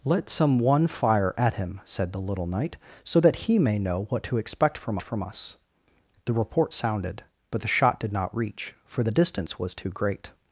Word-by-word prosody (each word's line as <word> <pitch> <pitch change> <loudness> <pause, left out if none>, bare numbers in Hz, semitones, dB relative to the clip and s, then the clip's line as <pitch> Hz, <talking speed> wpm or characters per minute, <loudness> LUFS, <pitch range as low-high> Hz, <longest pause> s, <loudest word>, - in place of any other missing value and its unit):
"Let 165 +7 +1
some 145 -5 +5
one 140 +7 +4
fire 110 - +1
at 120 -2 +2
him," 95 0 -6
said 90 -2 0
the 95 0 -6
little 95 -2 -4
knight, 105 - -3 0.3
"so 170 - +4
that 170 -1 +4
he 225 -1 +4
may 105 - +3
know 95 -1 -2
what 120 -4 -2
to 120 - -2
expect 150 +7 +1
from 110 -3 -5
from - - -6
us." - - -5 0.7
The 120 - -1
report 115 +8 0
sounded; 105 -6 -1 0.3
but - - -3
the - - -5
shot - - +4
did 110 -2 -5
not 95 +2 -3
reach, 110 -4 -5
for 120 - -3
the 115 - 0
distance 110 - +1
was 90 0 -4
too 95 - -7
great. 100 +2 -4
110 Hz, 205 wpm, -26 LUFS, 95-135 Hz, 0.7 s, some